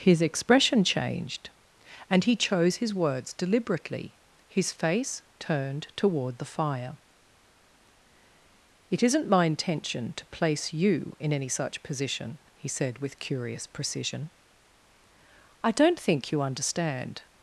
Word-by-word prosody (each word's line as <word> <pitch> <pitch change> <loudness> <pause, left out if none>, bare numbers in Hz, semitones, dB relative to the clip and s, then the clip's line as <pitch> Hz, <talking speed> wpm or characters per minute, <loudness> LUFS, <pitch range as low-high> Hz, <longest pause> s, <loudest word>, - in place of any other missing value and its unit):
His 180 -4 +7
expression 235 - +6
changed 180 - -1 0.6
and 185 -1 +5
he 240 +4 +4
chose 180 -4 +3
his 235 -3 -2
words 155 -10 -1
deliberately, 225 +7 -2 0.3
his 190 -5 0
face 205 +12 -1 0.2
turned 145 -1 -3
toward 140 -11 0
the 150 - -8
fire. 145 -3 -4 1.9
"It 180 - -1
isn't 305 +6 +4
my 185 -3 +6
intention 155 - -2
to - - -10
place 160 -1 -1
you 175 0 +1
in 155 -1 -1
any 135 -3 -2
such 120 - -3
position," 140 -2 -5 0.2
he 140 - -10
said 130 -3 -3
with 140 -1 -7
curious 120 -4 -6
precision. 145 0 -4 1.4
"I 230 - +4
don't 315 +5 +5
think 165 - 0
you 155 -2 +1
understand. 135 +1 -2
160 Hz, 125 wpm, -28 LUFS, 140-190 Hz, 1.9 s, His